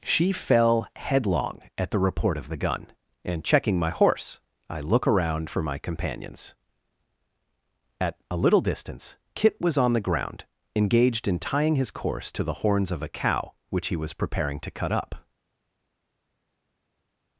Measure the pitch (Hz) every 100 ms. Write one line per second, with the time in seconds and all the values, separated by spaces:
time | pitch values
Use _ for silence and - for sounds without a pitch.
0 | - - 180 190 - 120 117 117 110 -
1 | - 135 110 82 55 50 - - 92 104
2 | 92 - 101 76 71 78 85 53 - _
3 | _ _ - 85 - - - 90 82 -
4 | 202 - - - _ _ _ 80 76 117
5 | 147 101 82 80 78 95 78 71 - 82
6 | 87 55 50 - - - _ _ _ _
7 | _ _ _ _ _ _ _ _ _ _
8 | 90 - _ 87 123 190 98 78 - 62
9 | - - _ - 220 - 170 143 123 117
10 | 98 78 50 50 - _ _ 107 104 117
11 | 123 117 - 90 - 143 156 143 131 -
12 | 90 60 - - 76 78 107 101 95 82
13 | 76 - 123 69 - _ _ 92 - 85
14 | 78 - 85 - 73 71 - - 80 107
15 | - - _ _ _ _ _ _ _ _
16 | _ _ _ _ _ _ _ _ _ _
17 | _ _ _